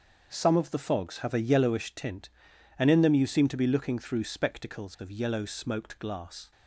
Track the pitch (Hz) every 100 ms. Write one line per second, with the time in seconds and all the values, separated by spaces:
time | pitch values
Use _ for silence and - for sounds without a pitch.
0 | _ _ _ - 170 170 160 147 - 127
1 | 90 - 120 120 113 139 127 113 - -
2 | 123 95 - _ _ _ _ - 131 165
3 | 160 147 135 - 139 - 127 143 - 120
4 | - 120 107 - 143 - - - 98 -
5 | 92 101 117 113 104 - - 107 - -
6 | 107 95 87 - - _